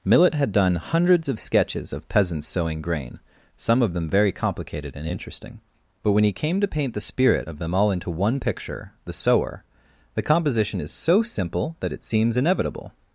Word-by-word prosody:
Millet 180 +1 +5
had 145 -7 0
done 95 -3 +3
hundreds 165 - +2
of 125 - -2
sketches - - 0
of - - -8
peasants 90 -7 +1
sowing 80 -3 -2
grain, 80 -7 -5 0.4
some 115 +2 +3
of 105 -7 0
them 85 -2 -3
very 100 +2 +3
complicated 75 -4 -5
and 75 +2 -8
interesting, 90 +3 -7 0.4
but 105 - +3
when 105 +1 +4
he 105 - +4
came 160 - -2
to 200 - +1
paint 140 -6 -2
the 105 - -4
spirit 130 -11 +2
of 80 -2 -9
them 80 +1 -4
all 100 +3 +3
into 90 -2 -3
one 100 +10 0
picture, - - -5
"The - - -6
Sower," - - +1 0.5
the - - -1
composition 145 -10 +1
is - - -1
so 185 +7 +4
simple 100 - -2
that - - -3
it - - -10
seems 115 +1 +2
inevitable. 165 +9 0
105 Hz, 190 wpm, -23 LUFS, 85-145 Hz, 0.5 s, Millet